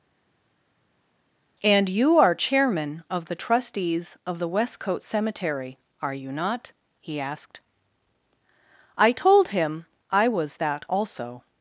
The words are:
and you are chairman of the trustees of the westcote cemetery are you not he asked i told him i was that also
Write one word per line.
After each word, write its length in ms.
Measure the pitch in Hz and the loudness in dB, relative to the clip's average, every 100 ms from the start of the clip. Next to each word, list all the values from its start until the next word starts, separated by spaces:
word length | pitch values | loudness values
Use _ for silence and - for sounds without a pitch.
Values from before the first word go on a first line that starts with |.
| _ _ _ _ _ _ _ _ _ _ _ _ _ _ _ _ | _ _ _ _ _ _ _ _ _ _ _ _ _ _ _ _
and 240 | 214 202 190 | 2 4 2
you 300 | 190 277 285 | 2 4 6
are 180 | 202 170 | 6 4
chairman 680 | - 269 269 175 147 156 _ | 0 2 2 0 -4 -8 _
of 160 | 180 165 | -8 -6
the 80 | |
trustees 800 | 175 - 240 247 208 175 165 170 - | -10 0 0 0 -4 -2 -2 -6 -12
of 140 | - 170 | -10 -6
the 80 | 170 | -2
westcote 560 | 190 226 - - 180 | -2 -4 -6 -4 -4
cemetery 800 | - 214 220 208 170 143 127 131 _ _ | -4 -4 -4 -4 -4 -4 -8 -14 _ _
are 140 | 143 | -8
you 160 | 135 135 | -6 -8
not 400 | 143 180 240 - _ _ _ | -4 -4 -4 -10 _ _ _
he 180 | - 147 | -10 -8
asked 400 | 135 151 - - _ _ _ _ _ _ _ _ _ _ _ _ _ - | -6 -8 -14 -20 _ _ _ _ _ _ _ _ _ _ _ _ _ 2
i 140 | 220 | 2
told 380 | 247 370 403 359 | 4 6 6 4
him 380 | 196 156 160 165 _ _ | 0 -2 -4 -12 _ _
i 160 | 196 233 | 0 2
was 300 | 214 151 - | 0 -4 -2
that 260 | 156 147 - | -4 -4 -4
also 580 | 190 214 - 120 123 _ _ | -4 -2 -6 -10 -12 _ _